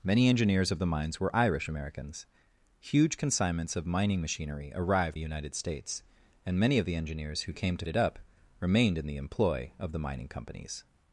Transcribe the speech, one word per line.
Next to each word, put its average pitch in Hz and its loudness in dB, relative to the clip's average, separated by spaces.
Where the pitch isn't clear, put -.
Many 113 6
engineers 101 6
of 82 0
the 90 2
mines 78 0
were 95 0
Irish 110 2
Americans. 73 -8
Huge 147 2
consignments 87 0
of 85 -4
mining 95 2
machinery 73 -6
arrived 90 0
the 80 -8
United 78 -6
States, - -6
and 90 0
many 123 4
of 90 0
the 87 -2
engineers 78 -6
who 87 -8
came 90 -2
to - -6
it 80 -2
up 104 0
remained 95 4
in 76 -4
the 73 -6
employ 73 -2
of 90 -8
the 82 -4
mining 69 -6
companies. - -12